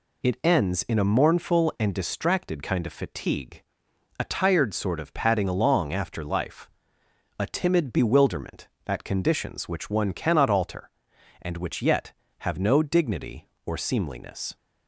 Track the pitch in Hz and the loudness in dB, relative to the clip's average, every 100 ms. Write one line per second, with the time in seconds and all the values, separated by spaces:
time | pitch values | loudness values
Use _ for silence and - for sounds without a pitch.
0 | _ _ 127 117 170 165 95 90 - 110 | _ _ -2 2 2 4 2 0 0 2
1 | 101 113 151 175 - 170 165 - 107 95 | 4 4 4 2 2 2 2 0 -2 0
2 | 90 - 165 185 - 76 - 92 80 - | -6 -4 -2 -2 -4 -8 -4 -2 -4 -8
3 | 90 - - 92 62 - _ _ _ _ | -10 -6 -2 -2 -4 -18 _ _ _ _
4 | _ - - - 190 185 123 - 98 78 | _ -10 -8 0 2 4 2 -2 -4 -4
5 | 78 - 113 110 98 90 120 127 76 90 | -6 -2 2 2 2 2 2 2 0 -4
6 | 90 - 73 92 - - - _ _ _ | -4 -6 -4 -2 -4 -12 -20 _ _ _
7 | _ _ _ - 101 - 175 180 143 - | _ _ _ -8 -6 -2 2 2 2 0
8 | 117 131 139 85 65 - - _ - 98 | 4 6 4 2 -8 -16 -20 _ -6 -6
9 | - 95 92 160 - - - 82 - 107 | -2 0 0 0 -4 -10 -8 -8 -2 -2
10 | 104 - 160 165 131 98 90 - - _ | -2 -2 0 2 4 2 0 -8 -16 _
11 | _ _ - _ 87 82 82 - 135 139 | _ _ -20 _ -8 -6 -6 -2 0 0
12 | - _ _ _ - 85 98 143 151 170 | -4 _ _ _ -4 0 2 2 4 0
13 | 143 85 60 64 _ _ - 82 - 123 | 0 -4 -6 -12 _ _ -6 -6 -2 -2
14 | 80 62 50 50 - - _ _ | -2 -6 -12 -12 -12 -14 _ _